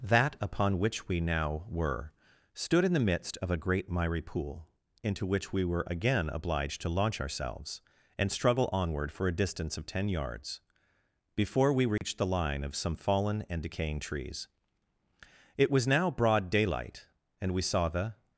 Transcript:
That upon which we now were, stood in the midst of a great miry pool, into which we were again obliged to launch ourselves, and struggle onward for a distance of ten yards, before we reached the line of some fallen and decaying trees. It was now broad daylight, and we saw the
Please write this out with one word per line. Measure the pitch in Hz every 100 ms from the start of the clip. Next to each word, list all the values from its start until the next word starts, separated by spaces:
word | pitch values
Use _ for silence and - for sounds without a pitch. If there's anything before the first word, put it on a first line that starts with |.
That | 113 117 139 -
upon | 101 - 101 92
which | 107 - -
we | 87
now | 82 80 76 78 98
were, | 82 78 62 76 _ _ _ _
stood | - - 165
in | 180
the | 170
midst | 110 85 - -
of | 90
a | 87
great | 92 92 -
miry | 87 85 82
pool, | - 87 71 76 80 _ _ _
into | 110 95 92
which | 98 -
we | 98
were | 90 85 -
again | 87 113 127 78
obliged | 80 87 76 71 -
to | 85
launch | 87 107 -
ourselves, | 73 - 65 - - - _ _ _ -
and | 101
struggle | - 123 123 127
onward | 95 87 76 73
for | - 95
a |
distance | 82 95 - 80 -
of | 76
ten | 92 101
yards, | 85 65 57 - - _ _ _ _ _ _ _
before | - 104 131 139
we | 131
reached | 123 104 - -
the | 95
line | 92 76 71
of | 71 -
some | -
fallen | 78 - 98 104 107 -
and | 85
decaying | 82 - 80 76
trees. | - 73 64 - - _ _ _ _ _ _ _ - - - -
It | 139
was | 135 123
now | 143 180
broad | 123 113 107 90
daylight, | 104 107 64 60 - - _ _ _
and | 92
we | 92
saw | - 95 85
the | 85 107 - _